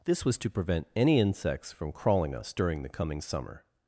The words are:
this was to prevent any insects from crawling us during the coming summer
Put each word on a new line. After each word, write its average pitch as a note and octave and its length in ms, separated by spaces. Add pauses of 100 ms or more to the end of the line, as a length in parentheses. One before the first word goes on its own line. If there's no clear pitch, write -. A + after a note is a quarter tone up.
this F3 200
was B2+ 140
to A2+ 100
prevent E2+ 460
any C3+ 240
insects G2 520
from D2+ 200
crawling F2 420
us A#1 200
during E2 320
the C2 60
coming D2+ 320
summer A#1+ 440 (220)